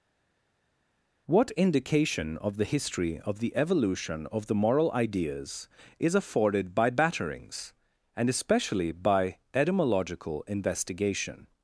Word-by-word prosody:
"What 210 - +5
indication 150 - +1
of 105 +2 -4
the 105 -1 -1
history 90 - -2
of 105 0 -5
the 115 0 -4
evolution 95 - 0
of 110 -1 -5
the 110 - -2
moral 120 +11 +3
ideas 90 - -3 0.3
is 165 +5 +1
afforded 100 - +1
by 115 +2 +4
batterings, 155 +6 -2 0.4
and 115 +4 0
especially 120 - +1
by 95 +1 +1 0.2
etymological 120 - 0
investigation 100 -1 -3
105 Hz, 110 wpm, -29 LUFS, 95-145 Hz, 0.4 s, What